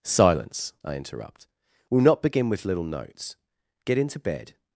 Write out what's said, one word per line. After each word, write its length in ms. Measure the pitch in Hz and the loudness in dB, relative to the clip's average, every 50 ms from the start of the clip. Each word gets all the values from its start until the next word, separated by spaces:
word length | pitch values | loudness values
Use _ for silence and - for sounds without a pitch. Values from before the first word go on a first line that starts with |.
| _ | _
"Silence!" 680 | - - - 98 90 82 65 55 - - - - - _ _ - | -2 4 6 6 6 6 2 -4 -10 -12 -12 -12 -12 _ _ -12
I 120 | - 71 | -10 -10
interrupt. 520 | 69 69 - - 57 53 - _ _ - _ _ _ _ _ _ _ _ _ | -10 -10 -10 -12 -12 -12 -14 _ _ -20 _ _ _ _ _ _ _ _ _
"We'll 140 | 123 127 127 | 2 6 6
not 200 | 151 156 - - | 6 4 4 0
begin 260 | 151 - 139 123 117 | 0 0 0 0 0
with 160 | 104 95 - | -2 -2 -2
little 180 | 98 92 87 82 | -2 -2 -2 -2
notes. 520 | 82 78 69 57 - _ - - - - _ _ _ _ _ _ _ _ _ _ | -4 -6 -8 -10 -12 _ -16 -16 -16 -16 _ _ _ _ _ _ _ _ _ _
Get 120 | - 127 | -2 0
into 220 | 131 139 143 - 147 | 0 0 -2 -6 -6
bed." 380 | _ 101 78 64 57 - - _ _ _ _ | _ -6 -6 -6 -10 -16 -20 _ _ _ _